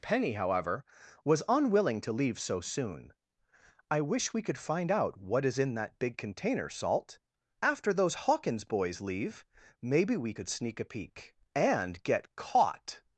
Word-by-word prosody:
Penny, 220 - +1
however, 90 -3 0 0.4
was 155 +1 +4
unwilling 210 - +4
to 115 - -3
leave 115 -2 0
so 90 - -2
soon. 90 - -5 0.8
"I 150 0 +3
wish 235 - 0
we 225 - 0
could 170 -9 -3
find 170 +6 -1
out 210 - +1
what 115 +8 0
is 130 0 +1
in 135 -3 +2
that 110 -1 -5
big 120 -2 -2
container, 185 - -3
Salt! - - -2 0.4
After 285 -9 +3
those 190 -4 +3
Hawkins' 260 - +1
boys 90 -2 -1
leave, 95 -1 -5 0.4
maybe 170 - +3
we 115 - -4
could 105 - -10
sneak 115 -3 -3
a - - -3
peek." - - -12 0.2
"And 90 -1 +2
get - - 0
caught!" - - +2
130 Hz, 160 wpm, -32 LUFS, -, 0.8 s, was